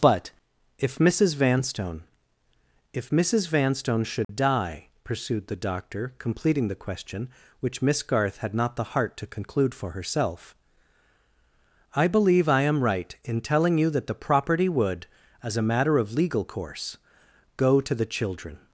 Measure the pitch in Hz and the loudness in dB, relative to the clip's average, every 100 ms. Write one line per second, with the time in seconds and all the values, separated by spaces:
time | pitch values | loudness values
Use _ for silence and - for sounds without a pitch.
0 | 143 98 - _ _ _ _ _ 131 - | 6 4 -4 _ _ _ _ _ -6 2
1 | 165 175 196 147 131 127 127 - 92 80 | 2 4 2 4 2 2 -2 -6 -8 -8
2 | - _ _ _ _ _ _ _ _ 123 | -14 _ _ _ _ _ _ _ _ -10
3 | - 151 175 226 175 156 135 135 - 113 | -2 0 2 0 2 0 2 0 0 -2
4 | 113 - 107 104 135 131 90 76 - _ | -2 -4 -4 0 0 0 -2 -8 -16 _
5 | - 113 - 110 98 95 101 90 - 98 | -8 -8 -4 -6 -4 -6 -4 -4 -6 -10
6 | 127 - 117 110 160 147 110 98 - 92 | -10 -6 -6 -2 0 0 -2 -4 -8 -10
7 | - 98 123 - _ _ 127 - 131 147 | -10 -10 -10 -14 _ _ -6 0 0 0
8 | - 117 101 - 107 107 120 123 113 135 | 0 0 0 -2 -4 -2 -2 -4 -4 -2
9 | 110 - 104 - 98 - 135 - 92 87 | -2 -4 -12 -10 -4 0 0 -2 -10 -8
10 | 87 151 110 85 - _ _ _ _ _ | -6 -2 -2 -4 -18 _ _ _ _ _
11 | _ _ _ _ _ _ _ _ _ - | _ _ _ _ _ _ _ _ _ 0
12 | 170 220 196 180 156 135 147 151 120 95 | 4 4 6 4 4 2 2 2 2 0
13 | - - - 113 - 151 170 165 160 143 | -4 -12 -4 -4 0 2 4 2 2 0
14 | - - - 139 - 165 185 151 101 87 | -4 -8 0 0 2 0 2 2 0 -2
15 | - _ _ _ 120 110 110 117 147 143 | -10 _ _ _ -6 0 0 2 2 2
16 | 104 120 175 117 92 - 78 - - - | 2 0 0 0 -2 -8 -8 -10 -12 -14
17 | _ _ _ _ _ - 131 135 131 117 | _ _ _ _ _ 0 4 4 2 -4
18 | 110 - 104 90 80 76 _ | -4 -2 -4 -6 -12 -16 _